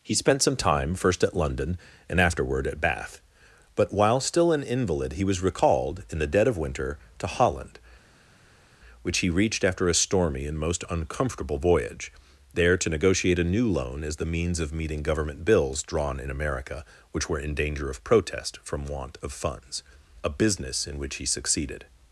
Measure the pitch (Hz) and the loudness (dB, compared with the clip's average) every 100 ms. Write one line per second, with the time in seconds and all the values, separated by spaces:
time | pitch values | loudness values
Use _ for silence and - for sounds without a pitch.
0 | - 107 - 139 - 131 95 73 69 92 | -2 0 2 4 2 2 2 2 0 2
1 | 92 87 101 - 73 65 69 90 - - | 2 2 0 2 -2 -2 -4 -6 -8 -20
2 | - 87 87 87 65 67 67 78 82 55 | -2 2 2 2 -2 0 -2 -2 -2 -2
3 | 53 - _ _ - - _ - 104 98 | -8 -16 _ _ -20 -20 _ 0 0 4
4 | 104 127 - 170 170 151 131 123 113 73 | 4 4 2 4 4 4 0 -2 0 0
5 | 65 71 95 92 92 - 151 73 67 85 | -2 0 0 2 0 4 4 4 0 -6
6 | - 80 76 98 120 95 71 67 67 73 | -8 -4 2 4 4 2 -4 -4 -6 -6
7 | - - - - 113 69 71 - - - | -14 -10 -8 2 2 2 -12 -18 -20 -20
8 | _ _ _ _ _ - _ _ - - | _ _ _ _ _ -20 _ _ -20 -8
9 | 90 87 90 85 110 - 95 90 90 85 | -4 0 0 2 0 2 -2 2 0 2
10 | - 95 85 67 73 76 78 87 - 85 | 2 2 2 0 -6 -4 -2 -4 -4 -6
11 | 78 - 131 - 73 71 85 85 52 - | -6 -4 -4 -4 -6 0 4 4 2 -10
12 | - - _ _ _ - 85 90 - 76 | -14 -16 _ _ _ 0 4 4 0 2
13 | 95 92 95 87 85 101 123 78 60 69 | 2 4 2 2 2 2 2 0 -2 -6
14 | 76 76 80 85 85 85 78 80 78 76 | -8 -6 -4 -2 -2 -2 -4 -4 -4 -4
15 | 73 78 78 73 82 104 69 67 - 82 | -2 -2 -2 -2 4 6 4 -4 -4 -2
16 | 71 67 67 67 76 65 - 64 - - | -2 -4 -6 -4 -4 -4 -8 -12 -14 -20
17 | _ - - 76 73 76 76 73 69 65 | _ -6 -4 -4 -4 -2 -2 -2 -6 -8
18 | - 113 - 57 - - - 78 71 69 | 4 4 4 -8 -10 -12 -10 -8 -6 -8
19 | 64 - 64 - 82 62 - - - - | -8 -10 -12 -6 -6 -6 -12 -14 -14 -20
20 | _ - - 73 110 92 65 67 - 71 | _ -8 -8 0 0 0 -6 -6 -6 -8
21 | 69 - - - - - 73 - - _ | -8 -6 -4 -4 -2 -2 -4 -8 -16 _
22 | _ | _